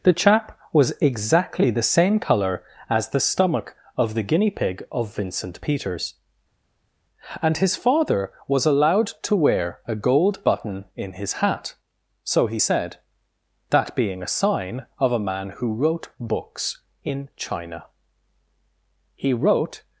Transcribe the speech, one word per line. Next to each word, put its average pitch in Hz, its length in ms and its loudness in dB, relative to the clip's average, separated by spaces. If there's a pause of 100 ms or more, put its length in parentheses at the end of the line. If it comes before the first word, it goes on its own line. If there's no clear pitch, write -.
The 180 100 6
chap - 440 2 (160)
was 147 280 4
exactly 135 680 2
the 110 120 0
same 196 380 2
colour 98 420 0 (260)
as 113 220 0
the 139 100 0
stomach 170 540 0 (240)
of 110 160 0
the 110 80 0
guinea 180 280 0
pig 95 400 -4
of 110 240 -4
Vincent 92 480 -8
Peters; 101 540 -4 (1300)
and 160 180 0
his 185 180 0
father 240 560 0 (160)
was 135 160 2
allowed 156 420 4 (160)
to 208 140 0
wear 104 500 2
a 117 80 -2
gold 143 480 2
button 98 420 0 (120)
in 98 160 -6
his 101 220 -8
hat, - 400 -2 (500)
so 135 220 2
he 110 120 -4
said, 110 400 -2 (720)
that - 260 2
being 98 280 -2
a 87 60 -8
sign 127 580 -2 (120)
of 127 140 2
a 120 60 0
man 95 380 -4
who 113 180 -4
wrote 156 340 -2 (100)
books - 640 -6 (240)
in 139 320 -6
China. 85 480 -8 (1300)
He 135 200 0
wrote 151 480 0 (180)